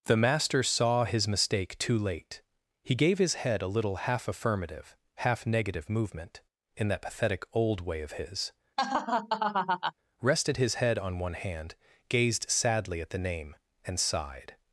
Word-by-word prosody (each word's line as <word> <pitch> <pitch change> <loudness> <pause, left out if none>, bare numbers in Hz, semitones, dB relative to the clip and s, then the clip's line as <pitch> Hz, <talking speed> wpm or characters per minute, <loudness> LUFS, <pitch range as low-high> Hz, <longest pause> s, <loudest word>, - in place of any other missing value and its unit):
The 115 - +5
master 130 +3 +4
saw 120 +1 +4
his 115 -2 +1
mistake 100 -2 +1
too 120 -2 +2
late; 95 -7 -5 0.4
he - - 0
gave 165 +10 +4
his 185 -5 +4
head 115 -7 -1
a 90 - -2
little 100 -1 -1
half 125 +6 -2
affirmative, 100 -8 -4 0.2
half - - 0
negative 105 -8 -1
movement, 105 -7 -4 0.4
in 110 - -1
that 95 -4 -1
pathetic - - -2
old 110 -5 +1
way 80 -3 -5
of 75 - -10
his; - - -5 1.7
rested 150 -3 +3
his 125 -4 +2
head 120 -3 +2
on 95 -2 -5
one 90 -1 -4
hand, 80 -2 -8 0.3
gazed 120 -4 +2
sadly 110 -8 +2
at 80 - -9
the 95 - -5
name, 85 -5 -5 0.3
and 90 -1 -6
sighed. - - -1
110 Hz, 155 wpm, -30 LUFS, 90-120 Hz, 1.7 s, The